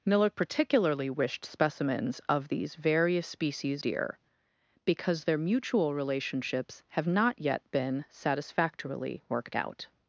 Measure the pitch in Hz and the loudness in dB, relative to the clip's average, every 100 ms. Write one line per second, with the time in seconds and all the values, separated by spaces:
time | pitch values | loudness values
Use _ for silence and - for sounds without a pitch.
0 | - 202 208 - 175 - 311 262 175 139 | 2 4 4 2 -2 0 4 4 4 2
1 | 135 131 127 - - - 156 - 139 117 | -2 0 -2 -2 -12 0 0 2 -2 0
2 | 120 - - 143 139 147 151 - 156 156 | -2 -4 -2 -2 0 -4 -4 -2 2 2
3 | 170 175 170 - 151 - 139 143 120 82 | 2 0 -4 -4 -4 -2 -4 -2 -2 -2
4 | - - _ _ _ _ _ _ - 170 | -4 -8 _ _ _ _ _ _ -2 0
5 | - 165 - 156 160 247 - 233 151 143 | 0 0 0 0 2 0 2 2 2 0
6 | 139 139 - 131 - 127 - - _ - | -2 -2 -2 -4 -2 -4 -4 -14 _ -2
7 | 160 185 233 - 147 131 _ 139 131 135 | 2 2 2 0 -2 -2 _ -2 0 -4
8 | - - 151 139 - - 165 - 139 135 | -6 -4 -2 -2 -2 -2 -2 -2 -10 -6
9 | 131 - _ 120 - - - - - _ | -6 -8 _ -4 -2 -4 -4 -8 -18 _